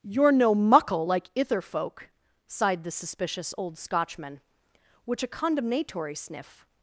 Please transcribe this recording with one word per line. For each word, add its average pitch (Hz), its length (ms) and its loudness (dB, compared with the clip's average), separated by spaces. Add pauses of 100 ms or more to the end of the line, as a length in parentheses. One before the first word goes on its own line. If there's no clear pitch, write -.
'You're 262 280 4
no 240 240 6
muckle 208 520 4
like 180 300 0
ither 247 260 0
folk,' - 480 -8 (380)
sighed 190 360 0
the 165 80 -6
suspicious - 680 -8
old 175 200 -8
Scotchman, 156 640 -4 (640)
which 233 180 -4
a 254 40 -4
condemnatory 240 880 -4
sniff. - 500 -16 (180)